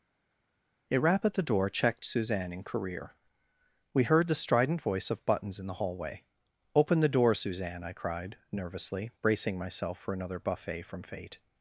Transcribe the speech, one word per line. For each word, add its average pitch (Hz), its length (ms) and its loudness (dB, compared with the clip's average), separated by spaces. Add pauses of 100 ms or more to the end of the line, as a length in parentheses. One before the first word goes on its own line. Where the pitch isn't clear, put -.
(880)
A 127 100 2
rap 175 260 2
at 208 80 2
the 190 80 0
door 101 260 2
checked - 380 0
Suzanne 107 460 -2
in 90 120 -8
career. 90 480 -6 (800)
We 131 120 4
heard 160 240 4
the 160 60 2
strident 131 460 2
voice 95 300 0
of - 160 -4
Buttons 101 340 0
in 92 60 -8
the 95 140 -8
hallway. 90 440 -6 (540)
"Open 156 240 6
the 156 80 4
door, 120 260 6
Suzanne," 90 480 -2
I 85 100 -8
cried, 87 440 -6 (160)
nervously, 98 580 -4 (100)
bracing 104 380 0
myself 90 400 -4
for 98 160 -6
another 92 240 -6
buffet 87 440 -4
from 90 200 -12
fate. - 380 -14 (200)